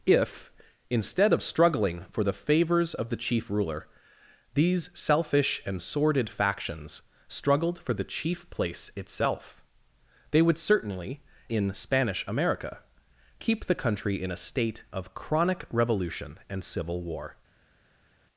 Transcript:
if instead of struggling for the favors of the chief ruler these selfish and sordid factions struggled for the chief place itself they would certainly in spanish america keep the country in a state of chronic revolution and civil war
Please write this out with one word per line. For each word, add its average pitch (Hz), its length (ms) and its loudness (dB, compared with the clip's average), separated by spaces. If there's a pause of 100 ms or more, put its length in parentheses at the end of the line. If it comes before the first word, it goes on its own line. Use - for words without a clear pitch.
if 123 460 2 (380)
instead 147 420 2
of - 120 4
struggling 110 600 2
for - 180 -4
the 95 100 2
favors 165 600 2
of - 160 -4
the 117 80 -2
chief - 320 -2
ruler 85 380 -2 (680)
these 175 420 0
selfish 147 680 0
and 95 160 -4
sordid 147 480 0
factions 82 760 -4 (240)
struggled 160 520 0
for - 140 -2
the 98 100 -2
chief - 460 -4
place - 460 -4
itself - 680 -4 (680)
they 156 100 6
would 165 160 4
certainly 104 640 0 (240)
in 101 280 0
spanish 123 540 0
america 123 520 -2 (600)
keep 226 260 0
the 175 100 2
country 101 460 -2
in 90 100 -4
a - 40 -4
state - 560 -2
of 95 220 -8
chronic 180 560 -2
revolution 95 680 0 (100)
and 95 160 -4
civil 87 380 -2
war 78 360 -8 (1000)